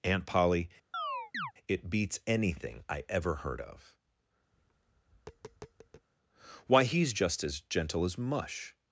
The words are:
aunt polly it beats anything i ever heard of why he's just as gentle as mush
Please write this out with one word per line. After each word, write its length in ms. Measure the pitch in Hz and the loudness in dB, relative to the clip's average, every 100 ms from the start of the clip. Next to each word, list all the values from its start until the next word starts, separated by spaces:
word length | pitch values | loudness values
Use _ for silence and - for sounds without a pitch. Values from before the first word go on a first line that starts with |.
aunt 220 | 90 95 | 2 0
polly 440 | 85 92 87 87 85 - _ - - 988 880 - 960 - - | 2 4 6 4 0 -12 _ -4 -2 -2 -6 -8 -8 -10 -4
it 220 | - 90 | -4 0
beats 300 | 107 101 - - | -2 -2 -4 0
anything 560 | 113 101 76 57 57 - | 2 2 -2 -8 -12 -8
i 160 | 73 - | -8 -2
ever 280 | 95 85 76 | 0 0 -2
heard 240 | 71 60 | -4 -8
of 360 | 52 - - _ _ _ _ _ _ _ _ _ _ _ _ _ - _ - _ - _ - - _ _ _ _ - - - | -10 -14 -20 _ _ _ _ _ _ _ _ _ _ _ _ _ -20 _ -20 _ -20 _ -20 -20 _ _ _ _ -20 -20 6
why 180 | 131 | 6
he's 280 | 123 170 156 | 6 2 2
just 300 | 107 90 - | 2 0 0
as 180 | 78 71 | -4 -6
gentle 440 | _ 90 80 85 | _ -2 0 0
as 140 | 87 87 | 0 -2
mush 560 | 123 143 - - - _ _ | -4 -4 -6 -10 -14 _ _